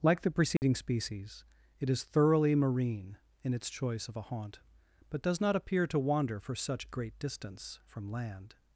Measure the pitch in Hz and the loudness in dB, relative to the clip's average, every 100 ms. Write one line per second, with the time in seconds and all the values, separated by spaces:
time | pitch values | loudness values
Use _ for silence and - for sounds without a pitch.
0 | 160 175 190 165 156 - 135 123 - 120 | 4 4 0 2 2 4 2 0 0 -4
1 | - 104 101 - - _ _ _ 131 123 | -2 -8 -12 -16 -20 _ _ _ -2 -2
2 | - 151 151 160 151 147 139 127 123 107 | 2 6 6 6 6 4 4 2 0 -2
3 | 95 98 _ _ 131 123 - - 127 113 | -8 -16 _ _ -2 -2 -4 -4 -4 -4
4 | - 110 104 117 107 - - - _ _ | -6 -10 -8 -8 -8 -14 -20 -20 _ _
5 | - 151 180 175 208 196 - 185 175 151 | -10 -4 -2 2 2 2 0 0 2 2
6 | 135 147 135 104 - - - 127 - 131 | 2 2 0 -2 -6 -6 -4 -6 -6 -8
7 | 113 - 143 - 101 98 - - _ - | -8 -6 -8 -8 -12 -12 -14 -16 _ -10
8 | 101 117 117 95 104 - _ | -8 -6 -6 -10 -16 -20 _